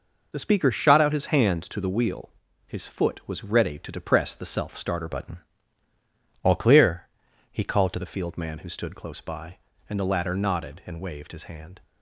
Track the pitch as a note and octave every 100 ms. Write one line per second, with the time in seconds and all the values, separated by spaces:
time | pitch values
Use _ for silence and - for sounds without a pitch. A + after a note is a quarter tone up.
0 | _ _ _ C#3+ - G3+ C3+ - - D3+
1 | D3 D3 - D3 G#2+ E2+ - - F#2 G2+
2 | A2+ - - _ _ _ _ - - -
3 | - - - F2+ G2 A#2 G2 D2 - F2+
4 | - A2+ D2 - F2+ - D2+ - - F2
5 | E2 C2+ - E2+ _ _ _ _ _ _
6 | _ _ _ _ G2 F2+ A2+ D3 G#2 E2+
7 | _ _ _ _ _ - G2+ G#2 F#2+ -
8 | F#2 G2+ E2+ F2 E2 D#2+ F2+ - E2 -
9 | E2+ D2 - D#2 E2 - _ _ _ G2+
10 | F#2+ F#2 F2 F#2 G2+ F2 D2+ D#2 - E2+
11 | F#2 D2+ D2 D#2+ - D#2+ D#2+ F2+ _ _